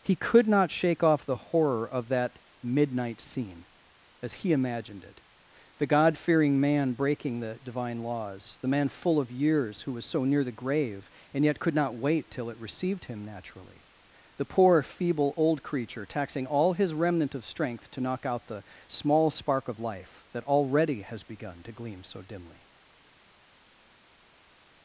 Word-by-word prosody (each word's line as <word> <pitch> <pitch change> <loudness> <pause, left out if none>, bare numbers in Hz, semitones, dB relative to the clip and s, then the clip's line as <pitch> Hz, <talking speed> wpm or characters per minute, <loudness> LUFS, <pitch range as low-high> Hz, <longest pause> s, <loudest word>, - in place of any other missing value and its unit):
He 190 - +2
could 235 +5 +5
not 195 -6 +5
shake 170 -3 0
off 155 -3 +5
the 130 -3 -5
horror 140 -9 +2
of 125 -3 -5
that 125 -1 -1 0.2
midnight 125 -3 0
scene, 95 -9 -8 0.5
as - - -6
he 180 - -2
imagined 120 - -2
it - - -21 0.6
the 145 - 0
God 155 +1 +5
fearing 150 -4 +3
man 140 -2 +2
breaking 140 -1 -2
the 115 0 -8
divine 120 -2 -6
laws, 110 -3 -8
the 130 - -5
man 140 +1 +2
full 160 +2 0
of 130 -4 -3
years 135 -5 0
who 135 - -6
was 115 -1 -7
so 160 -6 -1
near 140 +2 +3
the 125 - -6
grave 125 -3 -3 0.2
and 140 +1 +1
yet 150 0 +3
could 170 - 0
not 145 -5 +1
wait 145 +5 0
till 120 -2 -7
it 110 - -14
received 185 - -4
him 105 -4 -10
naturally, 105 -3 -17 0.5
the - - -2
poor 185 -5 +6
feeble 155 -6 -1
old 160 -3 +2
creature 120 -6 -6
taxing 140 +3 -4
all 150 +6 +3
his 190 -3 0
remnant 165 -3 +1
of 135 -4 -8
strength 120 +2 -5
to 130 - -9
knock 130 +1 -3
out 120 -1 -4
the 105 -4 -11 0.2
small 155 +1 +3
spark 135 -2 -1
of 120 -3 -7
life 105 -6 -9
that 120 -1 -6
already 145 -1 +2
has 110 +2 -12
begun 100 -6 -14
to 115 - -13
gleam 110 -4 -12
so 95 - -11
dimly. 90 -4 -17
135 Hz, 170 wpm, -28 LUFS, 115-150 Hz, 0.6 s, poor